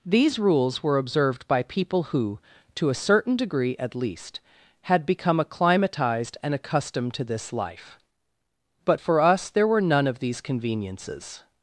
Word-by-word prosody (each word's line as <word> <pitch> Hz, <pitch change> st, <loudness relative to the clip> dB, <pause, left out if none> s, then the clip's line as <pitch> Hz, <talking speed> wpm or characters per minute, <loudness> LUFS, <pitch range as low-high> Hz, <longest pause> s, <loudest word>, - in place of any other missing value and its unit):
These 235 Hz, -, +3 dB
rules 140 Hz, -11 st, +2 dB
were 145 Hz, -3 st, +1 dB
observed 130 Hz, 0 st, 0 dB
by 125 Hz, -, +2 dB
people 180 Hz, +4 st, -2 dB
who, 110 Hz, -7 st, -2 dB, 0.3 s
to 155 Hz, -, 0 dB
a 130 Hz, -, 0 dB
certain 215 Hz, -, +3 dB
degree 135 Hz, -, -1 dB
at 125 Hz, -3 st, -6 dB
least, 120 Hz, -10 st, -7 dB, 0.4 s
had 180 Hz, -4 st, +2 dB
become 170 Hz, -2 st, +1 dB
acclimatized 155 Hz, -9 st, +1 dB
and 145 Hz, -1 st, -2 dB
accustomed 135 Hz, -3 st, -3 dB
to 135 Hz, -, -3 dB
this 115 Hz, -2 st, -7 dB
life; -, -, -8 dB, 0.8 s
but -, -, +3 dB
for 165 Hz, -3 st, +1 dB
us 180 Hz, +4 st, +4 dB
there 210 Hz, 0 st, +3 dB
were 220 Hz, 0 st, +3 dB
none 145 Hz, -6 st, +3 dB
of 130 Hz, -1 st, -3 dB
these 125 Hz, -1 st, -4 dB
conveniences. 110 Hz, -8 st, -7 dB
140 Hz, 155 wpm, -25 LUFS, 125-180 Hz, 0.8 s, us